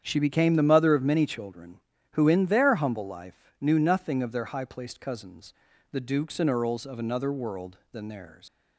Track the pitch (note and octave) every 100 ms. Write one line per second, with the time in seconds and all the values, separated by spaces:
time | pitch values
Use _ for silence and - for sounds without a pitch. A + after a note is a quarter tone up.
0 | - D3+ D3 D#3 E3 D#3+ D3 D#3 D#3+ D3
1 | C3+ D#3 D3 - G2+ F2+ F2 F2+ _ _
2 | _ - D3+ F3+ F#3 G#3+ C#4 G3 C#3+ A2
3 | G2 F2+ F#2 - _ _ C#3+ D#3 D#3 F#3
4 | - C3 A#2+ A#2+ A2+ C3+ C3 - A#2+ -
5 | - A#2 F#2+ F2+ - _ _ _ _ C#3
6 | B2 C#3 D#3 - D#3+ B2 A#2 A#2+ C3+ A#2
7 | A#2 B2 C#3 C#3 A#2 F#2+ F2+ F#2+ _ A#2
8 | G#2+ G#2 E2 E2+ - _ _